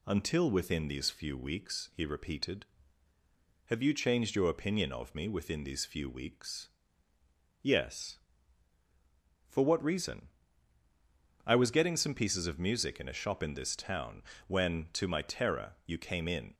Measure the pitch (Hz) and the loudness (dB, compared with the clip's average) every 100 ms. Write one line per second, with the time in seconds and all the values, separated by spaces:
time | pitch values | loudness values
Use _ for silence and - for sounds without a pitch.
0 | - 101 - 165 170 92 82 85 76 69 | 2 2 4 2 4 4 4 0 0 -2
1 | 67 - 76 67 65 90 - - - - | -2 -2 -4 -4 -4 -6 -4 -8 -8 -4
2 | 76 73 - 76 - 98 - _ _ _ | -4 -4 -4 -6 -6 -8 -12 _ _ _
3 | _ _ _ _ _ _ _ 113 139 143 | _ _ _ _ _ _ _ 0 2 2
4 | 127 120 110 104 87 - 101 107 76 62 | 4 4 4 4 4 4 0 2 0 -2
5 | 62 71 98 95 - 76 69 67 - 76 | -6 -6 -2 -4 -2 -4 -4 -6 -4 -4
6 | 69 62 67 - - - - _ _ _ | -4 -6 -10 -10 -10 -10 -12 _ _ _
7 | _ _ _ _ _ _ 135 107 58 - | _ _ _ _ _ _ 2 4 2 -8
8 | - - _ _ _ _ _ _ _ _ | -12 -14 _ _ _ _ _ _ _ _
9 | _ _ _ _ _ - 139 165 147 185 | _ _ _ _ _ 2 4 4 2 -2
10 | - 57 - _ _ _ _ _ _ _ | -4 -8 -16 _ _ _ _ _ _ _
11 | _ _ _ _ - 120 123 147 175 165 | _ _ _ _ 4 6 6 4 2 0
12 | - 135 104 92 85 76 90 117 76 - | -2 0 0 0 -2 -2 0 0 -2 -4
13 | 65 - 104 95 80 69 65 - - 92 | -8 -6 -4 -2 -4 -4 -6 -6 -4 -6
14 | 60 50 - - - 95 90 82 80 - | -6 -10 -18 -20 -2 2 4 0 -4 -4
15 | 92 78 - - 120 67 52 - - 82 | 0 -2 -4 -2 0 0 -6 -14 -8 -6
16 | - 90 82 82 50 | -4 -2 0 -2 -4